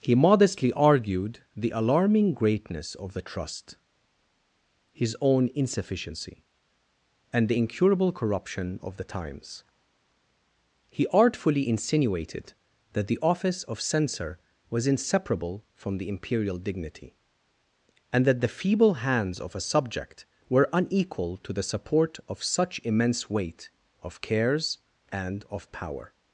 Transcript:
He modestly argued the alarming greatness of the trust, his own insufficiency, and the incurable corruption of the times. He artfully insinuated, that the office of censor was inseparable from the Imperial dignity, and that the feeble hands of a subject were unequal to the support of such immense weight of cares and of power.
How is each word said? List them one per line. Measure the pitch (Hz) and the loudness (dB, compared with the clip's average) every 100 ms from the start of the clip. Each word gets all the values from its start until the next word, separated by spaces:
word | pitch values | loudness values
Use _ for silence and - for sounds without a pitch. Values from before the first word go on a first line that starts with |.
He | - | 4
modestly | 120 165 202 202 - 127 | 6 8 8 6 4 0
argued | - 151 147 107 92 104 120 _ | 4 6 6 2 -2 -2 -8 _
the | - 113 | -4 -2
alarming | 113 113 147 196 214 202 | 0 2 2 4 4 2
greatness | 139 107 107 - 80 - | 2 0 0 -4 -10 -10
of | - 95 | -12 -10
the | 92 | -10
trust, | - - - - - - _ _ _ _ _ _ _ _ _ _ _ | -8 -10 -8 -12 -16 -20 _ _ _ _ _ _ _ _ _ _ _
his | - 117 113 | -4 -4 0
own | 139 131 127 | 2 4 2
insufficiency, | 147 131 - - 92 - 82 - - _ _ _ _ _ _ _ _ _ | 0 -2 -2 -6 -8 -8 -12 -14 -16 _ _ _ _ _ _ _ _ _
and | 120 113 | 0 2
the | 120 | 2
incurable | 113 - 185 185 185 | 0 2 4 4 2
corruption | 175 110 98 - - 90 92 | 0 -2 -2 -4 -6 -6 -6
of | - 95 | -10 -10
the | |
times. | 92 95 78 69 - - _ _ _ _ _ _ _ _ _ _ _ _ _ | -8 -8 -8 -10 -16 -20 _ _ _ _ _ _ _ _ _ _ _ _ _
He | - - | -2 2
artfully | 185 233 233 160 143 131 | 4 4 2 0 0 0
insinuated, | 113 - 156 127 90 80 - - _ _ _ _ | -2 0 2 2 0 -4 -10 -14 _ _ _ _
that | 107 104 | -4 -2
the | 120 | 0
office | 160 175 185 180 | 2 0 -2 -4
of | - 113 | -8 -8
censor | - 156 147 - 80 90 _ _ _ | -2 0 -2 -4 -8 -10 _ _ _
was | 117 127 | -2 0
inseparable | 135 - 190 185 92 85 101 _ | 0 0 -2 0 -4 -4 -8 _
from | _ 104 98 | _ -6 -4
the | 92 | -4
Imperial | 98 - 117 101 90 | -8 -2 -2 -2 -4
dignity, | 95 92 80 - - _ _ _ _ _ _ _ _ _ _ | -6 -6 -8 -12 -20 _ _ _ _ _ _ _ _ _ _
and | 127 | 2
that | 131 127 | 2 2
the | 120 | -2
feeble | - 190 214 220 | -2 -2 4 4
hands | 143 131 123 95 90 | 4 0 0 0 -4
of | 87 | -8
a | 98 | -8
subject | - 151 127 - - - - _ _ | 0 0 0 -8 -10 -20 -20 _ _
were | 127 139 | 4 4
unequal | 175 180 196 185 - 87 92 | 2 2 0 0 -4 -6 -6
to | - | -6
the | 98 | -6
support | - 104 - 156 160 - - | -4 -6 0 2 2 -4 -12
of | 107 | -8
such | - - 185 - | -6 -2 -4 -4
immense | 117 110 120 120 - | 0 2 2 0 -2
weight | 104 87 - - _ _ _ | -4 -4 -10 -20 _ _ _
of | 87 - | -14 -12
cares | - 110 117 151 160 - _ _ _ | -2 0 2 0 -4 -8 _ _ _
and | 98 92 101 - | -6 -6 -6 -8
of | 98 - | -12 -10
power. | - 82 69 58 _ _ | -12 -10 -10 -12 _ _